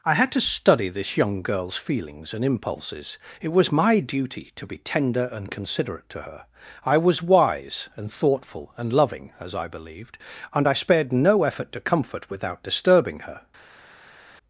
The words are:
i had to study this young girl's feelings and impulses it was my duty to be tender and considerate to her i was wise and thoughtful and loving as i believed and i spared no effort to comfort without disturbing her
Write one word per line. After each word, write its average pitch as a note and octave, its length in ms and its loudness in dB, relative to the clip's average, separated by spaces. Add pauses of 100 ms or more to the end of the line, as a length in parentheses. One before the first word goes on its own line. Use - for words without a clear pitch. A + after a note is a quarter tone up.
i D#3 120 2
had B3+ 160 2
to C4 100 0
study A#2 480 4
this F#2+ 260 -6
young G2+ 280 0
girl's F#2 340 -4
feelings D#2+ 560 -6
and A2 100 -4
impulses F2+ 760 -4 (200)
it D#3+ 100 -6
was F3 220 4
my G3 280 4
duty C3+ 560 -6
to - 100 -12
be - 140 -12
tender B2 460 0
and A2 260 -10
considerate G2+ 580 -6
to - 140 -10
her D2+ 260 -16 (380)
i C#3 120 4
was E3+ 240 4
wise B2+ 760 2
and G#2 120 -8
thoughtful C3 680 -2
and A#2 160 -4
loving G2+ 480 0
as F2+ 160 -10
i E2+ 100 -4
believed E2 500 -16 (360)
and C#3+ 160 2
i C#3 80 4
spared D#3 380 2
no E3 320 6
effort - 280 -4
to A#2+ 80 -10
comfort - 480 -2
without F#2+ 320 -8
disturbing G2+ 600 2
her - 260 -16 (1040)